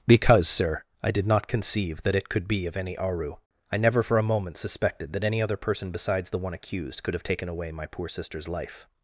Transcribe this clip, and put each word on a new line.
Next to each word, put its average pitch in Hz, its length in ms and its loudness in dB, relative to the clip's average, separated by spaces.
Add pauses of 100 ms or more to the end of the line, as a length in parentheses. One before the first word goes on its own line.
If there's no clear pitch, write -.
"Because, 113 420 8
sir, 80 340 0 (200)
I 104 80 2
did 101 160 0
not 107 200 2
conceive 98 560 -2
that 98 120 2
it 95 140 0
could 90 180 -2
be 101 180 0
of 82 100 -6
any 92 220 -4
aru. 85 380 -2 (360)
I 101 60 -2
never 113 260 4
for 113 140 2
a 110 60 4
moment 101 340 0
suspected 85 560 -2
that 92 100 -2
any 110 180 0
other 104 160 0
person 98 340 -4
besides 92 400 -2
the 95 80 -2
one 92 140 -4
accused 82 500 -8
could - 100 -2
have - 100 -6
taken 87 240 -2
away 85 240 -6
my 80 140 -8
poor 85 240 -8
sister's 80 400 -8
life. 82 380 -8 (180)